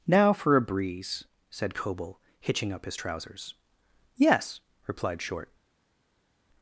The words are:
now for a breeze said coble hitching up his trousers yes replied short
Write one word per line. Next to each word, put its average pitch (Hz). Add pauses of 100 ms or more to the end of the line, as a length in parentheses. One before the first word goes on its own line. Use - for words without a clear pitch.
now 202
for 147
a 131
breeze 95 (260)
said -
coble 92 (180)
hitching 107
up 90
his 87
trousers - (600)
yes - (260)
replied 90
short - (1120)